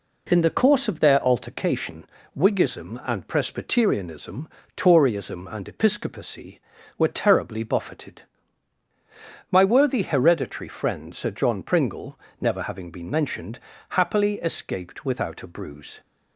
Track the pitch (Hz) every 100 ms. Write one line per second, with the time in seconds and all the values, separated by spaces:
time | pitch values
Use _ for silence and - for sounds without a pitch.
0 | _ _ - 175 160 - 262 285 - 170
1 | 151 139 127 120 - - 180 135 - 80
2 | - - - - 185 196 143 - 85 120
3 | - 110 - 151 123 - - - 220 117
4 | 90 80 - 107 160 - _ - 180 170
5 | 139 101 - 90 90 110 92 - 214 -
6 | - - - - 90 - _ - - _
7 | 160 - 208 151 87 110 113 123 - -
8 | - - _ _ _ _ _ _ _ _
9 | _ - - - _ 185 196 247 285 247
10 | - 139 143 165 127 - 90 - 127 85
11 | 78 - 120 104 131 104 - 175 123 78
12 | 104 - - _ 120 92 87 95 87 85
13 | 85 151 143 - 92 120 - - _ -
14 | 180 208 208 208 170 - - 98 90 -
15 | 139 123 85 82 90 87 85 73 - -
16 | _ _ _